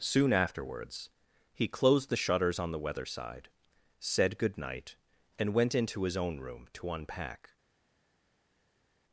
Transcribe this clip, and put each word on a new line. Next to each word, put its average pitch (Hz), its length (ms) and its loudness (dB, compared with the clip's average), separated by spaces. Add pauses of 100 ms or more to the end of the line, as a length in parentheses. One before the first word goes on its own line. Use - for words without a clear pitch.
Soon 135 300 4
afterwards 67 760 -2 (420)
he 113 140 0
closed 135 420 4
the 120 80 0
shutters 90 400 2
on 85 140 -2
the 78 80 -4
weather 73 260 -4
side, 62 440 -10 (500)
said 95 400 2
good 107 180 0
night, 65 380 -8 (420)
and 104 160 0
went 120 220 2
into 110 300 0
his 90 120 0
own 85 220 -2
room 62 340 -10
to - 160 -8
unpack. 80 640 -8 (1600)